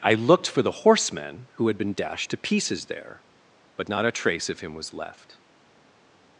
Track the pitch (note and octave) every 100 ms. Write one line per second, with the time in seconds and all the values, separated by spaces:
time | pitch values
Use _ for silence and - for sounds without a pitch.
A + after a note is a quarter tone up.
0 | G2+ A2 A#2+ F3+ - - G2+ - A3 G#3+
1 | - E2 D2 E2 B2+ - A2+ G#2 G2+ G2
2 | D#2+ - - - - G#3 - F2 - D#2+
3 | - - _ _ _ _ _ - F#2 G2+
4 | A#2 - G#2+ E2+ - E2+ F2 D#2 D#2+ E2
5 | D#2+ - - - _ _ _ _ _ _
6 | _ _ _